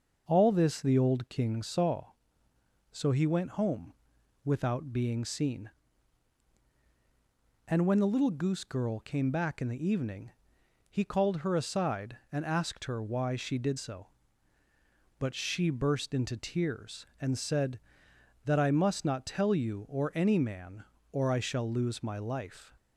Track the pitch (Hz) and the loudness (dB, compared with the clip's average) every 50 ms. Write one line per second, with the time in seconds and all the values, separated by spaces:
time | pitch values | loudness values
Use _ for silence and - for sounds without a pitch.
0 | _ _ _ _ _ - 160 180 208 233 208 175 165 151 - - - 135 131 131 | _ _ _ _ _ 2 6 6 6 6 6 6 4 4 2 0 2 4 6 6
1 | 131 127 131 123 127 _ - - 123 113 110 113 110 - - 170 175 170 127 95 | 6 4 4 2 -2 _ -2 -2 0 0 0 -2 -4 -4 0 2 2 2 2 -2
2 | 98 - _ _ _ _ _ _ _ _ _ _ _ _ _ _ _ _ - - | -6 -14 _ _ _ _ _ _ _ _ _ _ _ _ _ _ _ _ -10 -2
3 | - 147 131 139 156 151 165 170 185 170 - - 214 202 135 92 87 98 - _ | 0 2 2 4 2 2 2 0 0 -2 -2 -2 0 0 -2 -4 -8 -14 -18 _
4 | _ _ _ _ _ _ _ _ _ 143 143 131 - 123 120 131 156 139 117 123 | _ _ _ _ _ _ _ _ _ 0 0 0 0 -2 -2 -2 -6 -4 -2 -2
5 | 123 120 117 117 117 - - - 151 139 120 95 107 110 _ _ _ _ _ _ | 0 0 0 -2 -4 -4 -2 -2 -2 -2 -2 -6 -12 -16 _ _ _ _ _ _
6 | _ _ _ _ _ _ _ _ _ _ _ _ _ _ _ _ _ _ _ _ | _ _ _ _ _ _ _ _ _ _ _ _ _ _ _ _ _ _ _ _
7 | _ _ _ _ _ _ _ _ _ _ _ _ _ - 165 170 175 185 196 208 | _ _ _ _ _ _ _ _ _ _ _ _ _ 0 2 4 4 4 4 4
8 | 202 202 214 269 285 262 165 135 165 190 190 - - _ - 131 123 117 110 107 | 4 2 2 2 2 2 0 0 -2 -2 -2 -2 -6 _ -4 -2 -2 -2 -4 -6
9 | - - - 143 135 131 135 165 175 156 - - 139 120 117 131 151 185 220 185 | -8 -4 -2 0 0 0 0 0 -2 -4 -4 -4 -4 -4 -4 -2 -2 0 0 0
10 | 127 107 98 98 110 117 - _ _ _ _ _ _ _ _ _ _ _ - 196 | -2 -4 -6 -8 -12 -16 -18 _ _ _ _ _ _ _ _ _ _ _ -4 -4
11 | 202 _ - 190 196 202 190 156 143 190 180 165 143 - - 196 185 156 110 98 | -4 _ 2 2 2 2 0 -2 -2 0 0 0 0 -2 -2 -2 0 0 -2 -4
12 | 101 113 123 - _ _ - 143 160 156 156 170 165 - - - - - 123 113 | -6 -12 -14 -20 _ _ -6 -4 -2 0 -2 -2 -2 -4 -8 -8 -8 -6 -6 -6
13 | 110 104 117 127 127 127 127 127 - - 135 127 120 143 135 135 - - 104 92 | -4 -4 -2 -2 -2 -2 -2 -4 -4 -4 -4 -2 -2 -2 -2 -4 -8 -12 -12 -14
14 | 95 _ _ _ _ _ _ _ _ _ _ _ _ _ _ _ _ _ _ _ | -16 _ _ _ _ _ _ _ _ _ _ _ _ _ _ _ _ _ _ _
15 | _ _ _ _ 135 131 127 - - - - - 180 165 143 120 139 143 147 135 | _ _ _ _ -4 -4 -4 -4 -4 -4 0 2 2 0 2 2 2 0 0 0
16 | - - - 131 123 - 123 113 - - - 175 170 156 120 - - - - - | -2 -2 -2 -2 -2 -2 -4 -8 -10 -4 -2 -2 0 0 -4 -6 -12 -16 -16 -18
17 | - _ _ _ 143 131 131 120 - - 156 147 139 131 127 - _ _ _ _ | -18 _ _ _ -2 -2 -2 -2 -2 0 0 0 0 0 -4 -10 _ _ _ _
18 | _ _ _ - _ _ _ _ _ 135 151 151 143 139 139 151 180 202 190 - | _ _ _ -20 _ _ _ _ _ 0 2 4 4 4 4 4 4 2 0 0
19 | - 156 131 131 - - - - 196 208 208 160 120 110 104 101 104 - 139 135 | 0 0 -2 -2 -4 -6 -2 0 2 2 2 2 2 -2 -4 -6 -8 -6 -2 -2
20 | 143 151 - 165 180 208 214 180 135 113 98 90 90 90 95 107 - _ _ _ | -2 0 0 2 4 4 4 4 4 2 -2 -8 -12 -14 -14 -16 -18 _ _ _
21 | _ _ - 139 135 131 127 123 - - - 127 120 113 113 123 120 120 117 - | _ _ -2 0 2 2 2 0 0 -2 -2 -2 -2 0 0 0 0 0 -2 -4
22 | - 113 104 104 104 113 131 135 104 87 - - - - - _ _ _ _ | -6 -6 -4 -4 -4 -4 -4 -6 -6 -10 -14 -20 -20 -20 -20 _ _ _ _